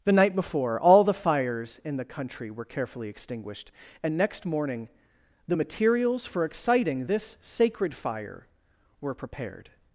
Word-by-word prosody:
"The 200 - +4
night 195 0 +7
before, 135 -11 -1
all 185 +4 +10
the 205 0 +3
fires 130 -11 -1
in 150 -3 -5
the 125 - -5
country 125 -4 -9
were 115 +2 -10
carefully 120 -3 -6
extinguished, 105 -1 -11 0.3
and 160 0 -2
next 200 +2 0
morning 140 -9 -3 0.6
the 175 - +1
materials 240 +9 +2
for 170 -7 -1
exciting 160 - +1
this 215 - -3
sacred 215 - 0
fire 110 -3 -8 0.5
were - - -5
prepared. - - -11
155 Hz, 145 wpm, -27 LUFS, 120-200 Hz, 0.6 s, all